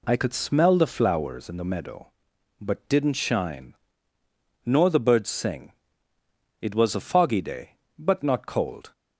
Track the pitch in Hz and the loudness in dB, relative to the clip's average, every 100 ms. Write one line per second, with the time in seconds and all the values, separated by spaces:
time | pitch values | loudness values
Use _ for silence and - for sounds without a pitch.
0 | - 120 123 - - 143 175 180 156 - | 0 0 0 -4 -2 4 4 4 2 2
1 | 107 85 69 64 - 87 90 90 - - | 2 2 -2 -8 -10 -8 -4 -4 -6 -14
2 | - _ _ _ _ _ 104 101 _ 143 | -18 _ _ _ _ _ -6 -6 _ 0
3 | 147 135 - 110 87 69 64 - _ _ | 2 -2 -2 -2 -2 -8 -16 -20 _ _
4 | _ _ _ _ _ _ - 139 180 156 | _ _ _ _ _ _ 0 2 4 2
5 | 117 117 104 - 107 71 - _ _ _ | 4 2 0 -6 -6 -6 -14 _ _ _
6 | _ _ _ _ _ _ 110 104 113 98 | _ _ _ _ _ _ -4 0 0 0
7 | - 180 165 104 76 65 58 _ _ - | 0 2 2 0 -4 -12 -14 _ _ -6
8 | 156 185 143 123 - 120 73 - - _ | -2 0 0 -2 -2 -4 -4 -8 -18 _
9 | _ | _